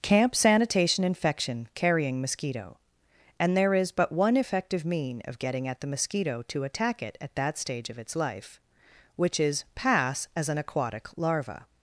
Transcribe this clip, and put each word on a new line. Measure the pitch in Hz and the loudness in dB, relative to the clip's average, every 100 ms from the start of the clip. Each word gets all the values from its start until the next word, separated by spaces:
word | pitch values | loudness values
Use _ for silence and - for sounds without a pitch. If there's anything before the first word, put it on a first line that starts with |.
Camp | - 208 247 | 6 4 4
Sanitation | - 226 214 233 190 175 - | 4 6 6 4 2 2 2
infection | 180 180 160 147 - 117 117 | 0 2 0 0 -6 -6 -8
carrying | - 175 165 139 127 | -2 2 2 0 -2
mosquito; | 131 - 147 120 92 - _ _ _ _ _ _ | -4 -4 -4 -6 -10 -18 _ _ _ _ _ _
and | 170 185 | 2 4
there | 196 | 4
is | 190 185 | 4 2
but | - 175 | 0 0
one | 160 208 254 | 2 4 4
effective | 254 190 - 180 | 2 -4 -2 -4
mean | 160 170 131 120 | -2 -2 -4 -6
of | - 120 | -10 -6
getting | 131 127 131 | -4 -2 -4
at | 131 | -6
the | 143 | -6
mosquito | 139 - 202 170 117 - | -4 -2 -2 -2 -4 -6
to | 147 | -6
attack | 135 - 226 233 | -4 -2 -4 -2
it | 107 - | -10 -10
at | 143 | -8
that | - 143 - | -4 -4 -4
stage | - 120 113 | -6 -6 -8
of | 117 | -12
its | 113 | -8
life | 160 147 98 - - _ _ _ - _ - | -4 -4 -6 -14 -20 _ _ _ -20 _ -2
which | 175 - | -2 2
is | 151 143 - | 0 0 -8
pass | - 262 208 127 135 - 170 | -4 2 2 0 -4 -6 -4
as | 151 | -2
an | 151 | -2
aquatic | - 156 120 110 - - | -2 -2 -2 -6 -12 -4
larva. | 165 160 127 85 - _ | 0 0 -4 -12 -16 _